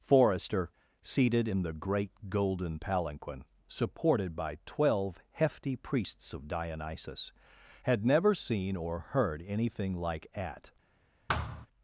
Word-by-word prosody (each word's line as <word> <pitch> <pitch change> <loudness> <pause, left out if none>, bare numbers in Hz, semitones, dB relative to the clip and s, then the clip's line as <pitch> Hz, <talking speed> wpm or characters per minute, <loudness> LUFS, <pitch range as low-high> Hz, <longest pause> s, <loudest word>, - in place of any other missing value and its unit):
Forrester, 100 - +5 0.3
seated 120 -3 +3
in 95 -3 +1
the 85 -3 -2
great 100 +5 -3
golden 95 -5 0
palanquin 80 -6 -3 0.2
supported 90 -5 +1
by - - -4
twelve 100 - +2
hefty 150 -4 0
Priests 125 - -4
of 75 - -9
Dionysus, 80 -2 -5 0.5
had 120 -3 +3
never 170 +11 +7
seen 95 - -1
or 85 +1 -3
heard 85 - 0
anything 100 0 -1
like 85 -2 -3
at. - - -7
95 Hz, 110 wpm, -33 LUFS, 85-115 Hz, 0.5 s, never